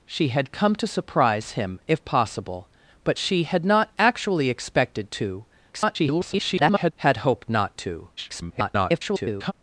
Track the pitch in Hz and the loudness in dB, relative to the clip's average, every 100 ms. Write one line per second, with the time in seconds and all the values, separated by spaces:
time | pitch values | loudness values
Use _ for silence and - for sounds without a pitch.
0 | _ - 147 120 131 - 208 214 220 - | _ -2 0 0 -2 0 0 2 -2 -4
1 | - 165 120 107 - - 95 92 - 156 | -2 2 4 2 -4 -6 -6 -6 -2 -2
2 | - 135 110 - 98 90 - _ _ _ | 2 0 0 -4 -8 -12 -14 _ _ _
3 | - 165 - 180 160 180 180 214 220 - | -4 -2 0 0 2 0 2 2 2 2
4 | 220 - - 175 131 120 - 151 127 - | 2 2 -2 0 0 -2 0 0 0 -2
5 | 98 - 104 95 110 _ _ - 247 - | -8 -6 -6 -6 -14 _ _ -2 -2 0
6 | 147 156 - 196 - 185 180 - 170 - | 0 0 -2 -4 -2 2 2 4 0 2
7 | 147 131 135 117 - 113 98 - 101 82 | 2 2 0 0 0 0 0 -4 -8 -8
8 | 85 - - - 85 - 104 104 92 - | -10 -16 -14 -10 -10 -4 0 2 2 2
9 | - 196 185 101 139 - | 0 -2 -2 -2 -4 -4